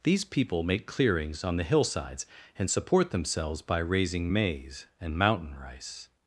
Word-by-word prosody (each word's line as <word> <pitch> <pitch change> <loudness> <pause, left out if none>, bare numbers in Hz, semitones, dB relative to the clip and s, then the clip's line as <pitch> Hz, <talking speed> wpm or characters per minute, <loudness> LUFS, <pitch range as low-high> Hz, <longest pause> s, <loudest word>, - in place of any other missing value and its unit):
These 195 +6 +3
people 130 - -1
make 95 +4 -1
clearings 80 - 0
on 90 -2 -1
the 90 - 0
hillsides 80 - 0 0.3
and 95 -1 -1
support 180 - +3
themselves 80 -1 -3
by 85 0 -1
raising 90 0 0
maize 75 -11 -2
and 80 -1 -6
mountain 95 -8 +2
rice. 65 -1 -13
85 Hz, 155 wpm, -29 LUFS, 80-100 Hz, 0.3 s, These